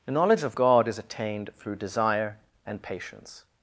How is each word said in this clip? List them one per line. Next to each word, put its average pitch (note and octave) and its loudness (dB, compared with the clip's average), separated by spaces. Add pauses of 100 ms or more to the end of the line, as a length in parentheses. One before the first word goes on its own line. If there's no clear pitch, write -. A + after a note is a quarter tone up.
the C3 -8
Knowledge E3+ 2
of B2+ -6
God B2 6
is G#2 -6
attained G#2+ -8
through G#2 -8
Desire G#2+ -2 (300)
and G#2 -10
Patience. - -14 (180)